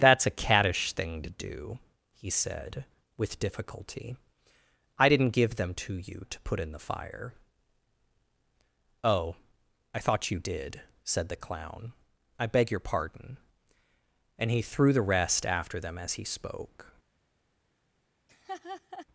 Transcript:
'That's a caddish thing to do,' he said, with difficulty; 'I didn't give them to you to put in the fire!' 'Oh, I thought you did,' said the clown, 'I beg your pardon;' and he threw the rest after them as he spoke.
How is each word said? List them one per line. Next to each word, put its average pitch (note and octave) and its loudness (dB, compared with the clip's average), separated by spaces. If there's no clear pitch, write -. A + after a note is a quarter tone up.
'That's C3 8
a C3 4
caddish - 2
thing E2 -4
to F2+ -8
do,' - -8
he - -8
said, D2+ -4
with A2 -4
difficulty; - -8
'I C3+ 8
didn't C3+ 6
give A2+ 4
them F2+ -4
to - -6
you - -10
to - -12
put - -4
in D#2+ -6
the D2+ -12
fire!' - -8
'Oh, F2+ 2
I A2 -4
thought - 0
you F#2 0
did,' D#2 -6
said F2 -2
the F2 -6
clown, E2+ -12
'I A#2 -2
beg A#2+ 4
your G2+ 0
pardon;' - -6
and A2+ 0
he A#2+ 2
threw C#3 4
the C3 4
rest F#2 2
after F2+ -2
them E2+ -8
as F2 -8
he G2+ -8
spoke. - -10